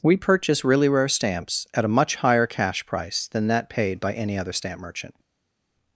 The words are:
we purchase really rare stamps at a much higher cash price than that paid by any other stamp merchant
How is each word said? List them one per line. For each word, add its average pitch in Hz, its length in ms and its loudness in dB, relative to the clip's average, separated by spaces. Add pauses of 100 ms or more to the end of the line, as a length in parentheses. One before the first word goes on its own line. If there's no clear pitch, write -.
we 165 140 6
purchase 185 460 2
really 139 260 4
rare 139 200 2
stamps - 640 -2
at 113 100 2
a 107 40 0
much 127 260 2
higher 120 320 2
cash - 400 -4
price 87 400 -4
than 110 200 -2
that 113 220 0
paid 95 300 -2
by 98 140 -2
any 104 240 -4
other 92 160 -4
stamp 90 280 -8
merchant 87 320 -12 (840)